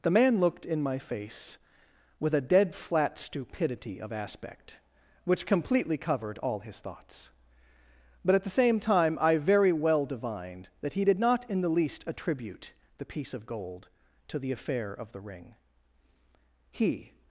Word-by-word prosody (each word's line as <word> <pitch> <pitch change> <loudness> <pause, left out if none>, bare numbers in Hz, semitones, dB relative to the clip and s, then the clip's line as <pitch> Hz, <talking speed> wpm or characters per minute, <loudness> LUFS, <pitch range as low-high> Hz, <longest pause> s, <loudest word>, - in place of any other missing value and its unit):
The 170 - +2
man 230 +2 +6
looked 175 -2 +1
in 160 -2 -1
my 135 -2 -1
face 105 -5 -8 0.6
with 155 0 -1
a 150 - +4
dead 180 +6 +5
flat 155 -3 0
stupidity 120 -6 -5
of 110 - -9
aspect, 105 -2 -9 0.5
which 180 0 +2
completely 195 -3 +2
covered 125 -9 -3
all 125 -5 -2
his - - -13
thoughts; - - -12 1.0
but 190 +1 +6
at 195 - +2
the 195 - -5
same 235 +2 +4
time 175 -7 +3
I 160 0 +6
very 195 +5 +5
well 155 -3 +2
divined 100 -8 -8
that 145 - -4
he 195 0 0
did 200 -1 +5
not 245 +1 +3
in 195 -4 -1
the 175 - +1
least 160 -2 0
attribute 135 - -6 0.2
the - - -9
piece 140 -3 -7
of 110 -3 -10
gold 95 -6 -9 0.4
to 150 - -4
the 135 -1 -4
affair 120 -4 -4
of 115 0 -11
the 100 - -12
ring. 95 -4 -15 1.2
He - - -2
155 Hz, 165 wpm, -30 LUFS, 115-185 Hz, 1.2 s, man